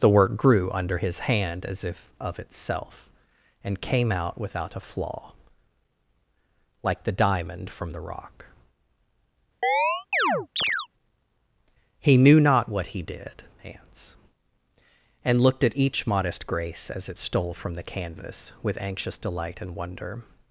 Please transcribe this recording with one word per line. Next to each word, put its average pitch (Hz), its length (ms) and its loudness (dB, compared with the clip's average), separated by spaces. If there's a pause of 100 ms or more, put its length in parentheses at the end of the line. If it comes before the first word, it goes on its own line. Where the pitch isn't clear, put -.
The 117 80 8
work 101 260 6
grew 107 360 4
under 90 260 -2
his 87 220 -2
hand 92 460 -2
as 95 180 -6
if - 360 -8
of - 180 -8
itself, - 720 -8 (540)
and 101 180 -4
came 123 300 0
out 87 280 -4
without 87 360 -6
a - 40 -6
flaw, - 520 -8 (1500)
like 95 200 -2
the 113 80 -2
diamond 90 580 0
from 90 220 -8
the 80 100 -8
rock. - 460 -14 (3500)
He 139 160 6
knew 139 240 10
not 139 280 4
what 101 200 -4
he 92 140 -6
did; - 420 -12 (180)
hans - 540 -16 (1080)
and 123 160 4
looked 127 240 4
at 120 120 2
each 139 300 0
modest 95 400 0
grace 85 440 -4
as - 180 -6
it 90 100 -8
stole 87 380 -2
from 85 220 -8
the 85 80 -8
canvas - 680 -10 (120)
with 104 180 -2
anxious 98 360 -4
delight 87 440 -6
and 90 140 -8
wonder. 92 480 -8 (260)